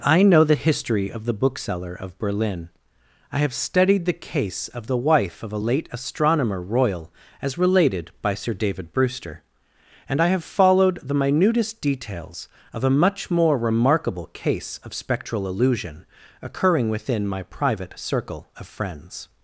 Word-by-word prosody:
I 160 +6 +6
know 175 -6 +8
the 155 -1 +4
history 115 -10 0
of 115 -1 -9
the 120 - 0
Bookseller 100 -7 -3
of 90 0 -11
Berlin, 100 -5 -3 0.6
I - - -3
have 145 -3 +1
studied 185 +3 +3
the 175 -1 0
case 100 - -3
of 120 -3 -11
the 130 - 0
wife 120 - +2
of 110 -2 -8
a 105 - -3
late 120 +8 -1
Astronomer 130 - 0
Royal 95 -5 -1 0.3
as 140 +3 -3
related 180 - +3
by 100 -1 0
Sir 110 +3 -4
David 95 -4 -4
Brewster, 125 - -2 0.7
and 135 +4 +1
I 170 - +4
have 185 -1 +1
followed 185 0 +4
the 140 +1 -5
minutest 205 +11 +2
details 120 - -5 0.2
of - - -7
a 130 - +3
much 185 +10 +2
more 165 -5 +3
remarkable 115 - +1
case - - -4
of - - -11
Spectral 105 -4 -3
Illusion 95 - -1 0.4
occurring 165 -11 +1
within 110 -1 -2
my 95 -1 -4
private - - -3
circle - - -4
of - - -13
friends. 90 -8 -8
125 Hz, 155 wpm, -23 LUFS, 100-160 Hz, 0.7 s, know